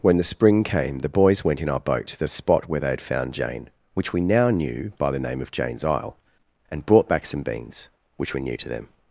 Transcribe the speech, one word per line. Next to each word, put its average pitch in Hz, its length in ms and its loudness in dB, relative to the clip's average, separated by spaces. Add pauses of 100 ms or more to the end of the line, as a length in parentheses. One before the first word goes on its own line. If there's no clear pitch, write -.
When 90 160 6
the 87 60 2
spring 107 400 4
came, 69 360 -2
the 71 160 -6
boys 98 280 4
went 76 180 0
in 78 80 -2
our 67 100 -2
boat 64 280 -2
to - 140 -12
the 78 100 -2
spot - 400 0
where 78 100 -2
they 67 120 -2
had 65 100 -4
found 65 320 -4
Jane, 62 360 -6 (260)
which - 180 -2
we 90 80 0
now 110 280 4
knew 80 480 -2
by 69 140 0
the 69 80 -2
name 65 220 -6
of 65 100 -8
"Jane's 60 320 -4
Isle," 76 320 -2 (560)
and 73 140 -8
brought 107 240 6
back 80 160 0
some 71 180 -6
beans, 58 460 -10 (260)
which - 180 -6
were 67 80 -4
new 64 180 -6
to - 120 -10
them. 57 200 -10 (220)